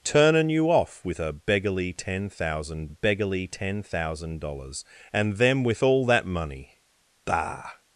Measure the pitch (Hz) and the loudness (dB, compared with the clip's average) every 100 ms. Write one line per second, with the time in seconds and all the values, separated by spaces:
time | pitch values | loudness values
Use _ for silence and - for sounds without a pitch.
0 | - 147 151 160 160 156 160 160 85 - | 4 6 6 6 4 2 4 4 2 -6
1 | 92 80 80 73 - 104 98 95 92 87 | -6 -4 -4 -4 0 0 2 -2 -4 -6
2 | - 95 101 - 82 78 78 80 78 78 | -6 -6 -6 -4 -4 -4 -6 -8 -10 -2
3 | 107 101 101 95 90 - 98 101 - 87 | 0 0 0 -2 -4 -6 -6 -6 -6 -4
4 | 80 78 82 80 76 71 67 67 - - | -4 -6 -8 -8 -8 -10 -12 -14 -16 -20
5 | - 104 107 98 123 135 120 107 131 131 | -6 -2 -2 2 2 4 0 2 4 4
6 | 123 120 92 87 78 67 - _ _ _ | 4 2 2 -4 -4 -10 -16 _ _ _
7 | _ _ - 85 78 - - - _ | _ _ -4 -2 -2 -8 -14 -20 _